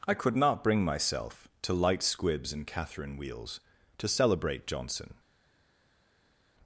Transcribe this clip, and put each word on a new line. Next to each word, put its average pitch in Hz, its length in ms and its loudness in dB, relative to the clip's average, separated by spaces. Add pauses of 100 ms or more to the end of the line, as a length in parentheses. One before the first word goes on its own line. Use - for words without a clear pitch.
I 202 80 2
could 127 200 0
not 135 280 4
bring 107 200 4
myself 71 640 -2 (160)
to 92 100 -2
light 90 300 4
squibs 73 500 0
and 73 140 -6
Catherine 73 500 -8
wheels 62 420 -8 (400)
to 107 80 -4
celebrate 87 600 2
Johnson. - 480 -8 (1500)